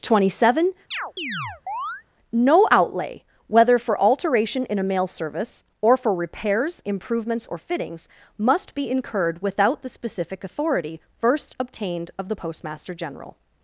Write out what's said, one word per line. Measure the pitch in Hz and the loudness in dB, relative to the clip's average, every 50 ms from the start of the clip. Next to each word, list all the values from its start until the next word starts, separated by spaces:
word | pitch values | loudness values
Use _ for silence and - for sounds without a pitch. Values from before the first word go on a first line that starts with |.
Twenty | - - 226 208 196 196 - | 2 2 2 4 4 2 2
seven, | - 240 220 240 302 339 381 370 _ _ _ - - - - - - 640 - 1077 1077 1077 906 784 554 _ 740 831 960 1077 1077 - 880 _ _ _ _ _ _ | 4 4 4 4 4 2 0 0 _ _ _ -8 -8 -8 -10 -10 -10 -8 -8 -6 -6 -8 -8 -10 -10 _ -8 -8 -6 -6 -8 -10 -12 _ _ _ _ _ _
No | - 226 240 262 302 359 427 - | 0 2 4 6 6 6 6 6
outlay, | 254 208 175 - - 180 156 - - - _ _ _ _ _ | 6 4 4 2 -2 -6 -6 -6 -10 -14 _ _ _ _ _
whether | - 208 226 233 226 247 233 | 4 6 6 8 8 6 2
for | - - 220 - | 2 -2 0 4
alteration | 196 208 262 - - 330 269 214 226 - - 262 254 | 4 4 4 4 2 0 2 2 0 0 -2 -4 -2
in | - 208 | -2 -2
a | 196 190 | -2 0
Mail | 190 190 185 185 | 0 0 0 0
Service, | 180 - - 165 151 143 165 220 - - - - _ _ _ | -2 -2 -6 -6 -6 -4 -4 -4 -4 -6 -8 -10 _ _ _
or | - 220 254 | 4 4 4
for | 254 - 233 190 | 4 4 0 0
repairs, | 170 170 165 - - - 214 196 220 277 339 349 - _ | 0 -2 -6 -6 -6 -2 0 0 0 0 -2 -4 -6 _
improvements | 202 202 185 - - 233 233 214 226 233 233 - | -6 -6 -6 -4 -4 -4 -4 -2 -2 -4 -4 -4
or | - - | -6 -10
fittings, | 165 _ - 349 277 175 - 165 165 - - _ _ - _ _ | -10 _ -4 -4 -4 -4 -6 -8 -12 -12 -16 _ _ -20 _ _
must | - 208 240 285 370 - - _ | 0 2 2 2 2 0 -6 _
be | 285 285 - | -6 -4 -2
incurred | 254 262 - - - 202 175 170 165 170 | -2 -2 -2 -2 -2 0 0 0 -2 -2
without | 190 202 190 - 202 226 294 - | -4 -4 2 2 2 2 2 -2
the | - 262 | -6 -10
specific | - - - 226 - - 165 _ 196 - 196 | -10 -6 -8 -8 -4 -4 -6 _ -6 -10 -10
authority | 180 _ - 294 330 277 190 - 151 160 160 _ _ _ _ | -10 _ -4 -2 0 0 -2 -2 -6 -10 -12 _ _ _ _
first | - 233 285 302 - - - | 2 2 2 2 -2 -10 -6
obtained | - 254 254 - - 214 185 175 170 170 - _ | -6 -6 -6 -4 -6 -4 -4 -4 -4 -6 -8 _
of | - 190 | -10 -6
the | 190 208 | -6 -6
Postmaster | - - 165 160 - - 156 156 156 - - 175 | -6 -6 -8 -8 -8 -10 -10 -10 -10 -10 -10 -8
General. | 165 170 143 139 156 143 - - _ _ _ _ _ | -8 -8 -8 -8 -12 -16 -16 -18 _ _ _ _ _